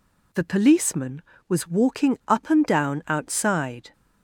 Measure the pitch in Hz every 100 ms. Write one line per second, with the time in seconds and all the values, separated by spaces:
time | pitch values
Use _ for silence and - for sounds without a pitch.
0 | _ _ _ - 175 196 226 330 - 147
1 | 131 139 _ _ _ 180 170 175 254 -
2 | 285 240 - 214 - 311 294 160 143 143
3 | - 151 131 - 214 180 135 120 - _
4 | _ _